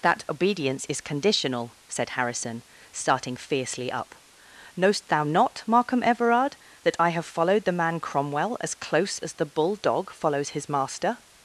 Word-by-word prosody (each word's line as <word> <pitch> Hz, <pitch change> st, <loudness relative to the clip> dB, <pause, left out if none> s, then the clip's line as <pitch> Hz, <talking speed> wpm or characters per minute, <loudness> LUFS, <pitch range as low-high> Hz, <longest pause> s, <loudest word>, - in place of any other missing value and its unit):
"That 170 Hz, -, +3 dB
obedience 160 Hz, -5 st, 0 dB
is 150 Hz, -, -2 dB
conditional," 140 Hz, -, 0 dB
said 120 Hz, -, -3 dB
Harrison, 120 Hz, -2 st, -3 dB, 0.3 s
starting 125 Hz, -1 st, 0 dB
fiercely 125 Hz, 0 st, -3 dB
up. -, -, -6 dB, 0.6 s
"Know'st 190 Hz, +3 st, +2 dB
thou 150 Hz, -, +3 dB
not, 155 Hz, +5 st, +2 dB
Markham 240 Hz, +1 st, +4 dB
Everard, 240 Hz, +3 st, +4 dB, 0.3 s
that 170 Hz, -, +2 dB
I 170 Hz, +1 st, +5 dB
have 170 Hz, -1 st, -3 dB
followed 185 Hz, +7 st, +2 dB
the 185 Hz, -, +2 dB
man 165 Hz, -1 st, 0 dB
Cromwell 145 Hz, 0 st, -2 dB
as 165 Hz, 0 st, -3 dB
close 170 Hz, +6 st, 0 dB
as 165 Hz, -, -7 dB
the 165 Hz, -, -2 dB
bull 155 Hz, +7 st, 0 dB
dog 195 Hz, -, -1 dB
follows 145 Hz, -3 st, -1 dB
his 150 Hz, -1 st, -7 dB
master? 145 Hz, -, -1 dB
160 Hz, 155 wpm, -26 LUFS, 140-190 Hz, 0.6 s, I